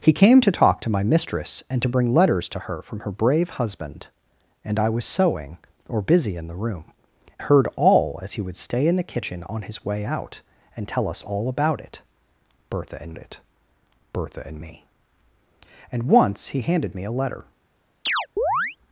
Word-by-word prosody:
he 155 - +6
came 235 +9 +8
to 205 - +4
talk - - +4
to - - -4
my 100 -2 0
mistress 160 +11 +1
and 130 -1 -1
to 130 - +2
bring 125 -1 +1
letters 160 - +3
to - - -6
her - - -8
from 105 - -11
her 105 - -6
brave 135 - +1
husband, 100 - -6 0.6
and 105 0 -2
I 110 +1 +2
was 115 +1 -2
sewing, 85 - 0 0.3
or 110 - -2
busy 110 - +2
in 85 -1 -9
the 85 - -11
room, 100 -4 -6 0.6
heard 140 -2 +5
all - - +4
as 95 - -7
he - - -4
would 90 -3 -8
stay 130 - 0
in 175 - +2
the 180 - 0
kitchen 90 - -7
on 110 +2 -6
his 105 +2 -9
way 105 +1 -3
out - - -6 0.3
and - - -8
tell - - -1
us - - -5
all 100 +3 -4
about 145 +4 0
it - - -15 0.7
Bertha - - -8
and 80 +1 -12
it - - -16 0.7
Bertha - - -7
and 75 +1 -12
me; 80 -1 -16 1.1
and 120 -2 -4
once 100 -4 +5
he 135 - -3
handed 165 -3 -1
me 95 0 -8
a 105 - -6
letter. 130 +3 -4
110 Hz, 185 wpm, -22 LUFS, 95-145 Hz, 1.1 s, came